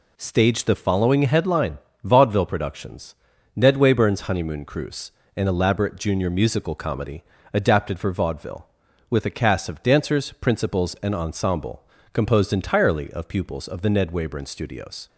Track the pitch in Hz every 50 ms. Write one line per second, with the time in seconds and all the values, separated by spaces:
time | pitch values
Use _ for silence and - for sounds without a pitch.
0 | _ _ _ _ - - _ 113 110 117 117 - - - 101 - - 95 90 98
1 | 110 123 139 139 143 120 143 165 170 190 180 160 131 87 73 73 _ _ _ _
2 | - 95 123 127 139 117 101 101 87 - - 80 76 71 - - - 58 55 -
3 | - - _ _ _ _ _ _ _ _ _ 110 113 135 135 135 139 135 131 113
4 | 113 104 101 - - - 95 90 82 80 76 73 71 - - 82 67 - - -
5 | - - _ _ _ _ _ 95 98 98 90 87 90 95 98 95 104 98 - 90
6 | - 104 98 95 92 87 87 92 107 113 - 107 - 85 78 - - - 69 67
7 | 69 - 71 85 _ _ _ _ _ - - 107 98 - 107 101 - - 98 -
8 | - 98 90 101 92 82 82 78 - - - - - _ _ _ _ _ _ _
9 | _ _ 120 110 - 101 - - 117 107 98 87 - - 82 - - 123 135 151
10 | 143 - 151 143 135 - - _ - 131 113 - - 95 - 92 90 85 - -
11 | - 101 104 87 82 80 - - - 98 90 78 - 60 - - _ _ _ _
12 | _ _ _ - 110 - 120 104 98 - 107 95 - - - 208 196 110 82 76
13 | 71 - - 85 85 _ - 98 85 - 73 69 - - - 87 90 107 104 101
14 | 95 82 85 87 80 76 71 71 69 - - - - 64 65 57 50 - - -
15 | - _ _